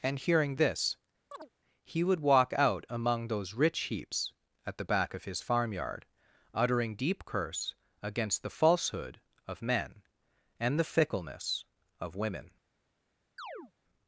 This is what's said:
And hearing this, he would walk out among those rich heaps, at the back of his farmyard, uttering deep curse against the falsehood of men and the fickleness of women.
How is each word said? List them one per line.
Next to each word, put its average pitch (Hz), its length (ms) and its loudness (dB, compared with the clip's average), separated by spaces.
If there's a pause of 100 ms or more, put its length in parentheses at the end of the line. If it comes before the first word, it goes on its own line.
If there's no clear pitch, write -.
And 139 140 0
hearing 147 380 4
this, 131 420 2 (840)
he 165 220 -2
would 180 160 2
walk 139 360 6
out 110 320 2
among 117 380 0
those 101 260 -4
rich 147 280 2
heaps, - 520 -6 (320)
at 98 120 -8
the 95 80 -4
back 95 280 0
of 95 120 -8
his 92 160 -6
farmyard, 104 640 -2 (500)
uttering 120 400 2
deep 139 300 -2
curse - 500 -4 (260)
against 107 420 -2
the 107 60 -4
falsehood 156 680 2 (280)
of - 140 -8
men - 420 -4 (560)
and 127 200 0
the 160 60 2
fickleness - 800 -2 (340)
of 85 160 -6
women. 95 360 -4 (1600)